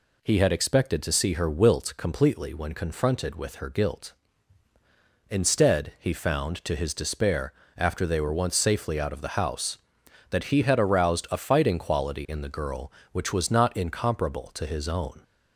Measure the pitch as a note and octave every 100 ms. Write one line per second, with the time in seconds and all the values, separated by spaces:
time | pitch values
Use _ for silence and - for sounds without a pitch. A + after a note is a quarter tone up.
0 | _ _ - G#2 F#2+ E2+ - C3+ - D#2+
1 | - - G2+ F2 E2 D2+ A2+ C#2+ - -
2 | E2+ - D3 A2+ C#2+ D2 D2+ - E2+ -
3 | B2 B2+ D#2 D#2+ C#2+ - C#2 E2+ G2+ -
4 | - _ _ _ _ _ _ _ _ _
5 | _ _ _ G2+ F2+ - D3 D#2+ D2+ -
6 | F2+ E2+ F2 C#2+ C#2+ F2 - D#2 D#2 -
7 | D#2 - G#2+ D2+ C2 _ _ - F2 -
8 | F2 D#2+ D2+ D#2+ F2+ - G#2+ G#2+ - D2+
9 | D2 C#2+ D2+ - D#2+ B1 - - _ _
10 | - - _ F#2 - C#3 C#3 B2+ G2 F#2+
11 | F2 E2+ - - - C#3+ C3 E2+ - D2+
12 | C#2 C#2 C#2+ D2+ C#2+ D#2 D2 C2 C2 -
13 | _ F#2 - F#2+ E2+ A#2 A#2+ - F2 -
14 | A#2+ A2+ D2+ C2+ - - - D#2 D2+ F2
15 | D2 - _ _ _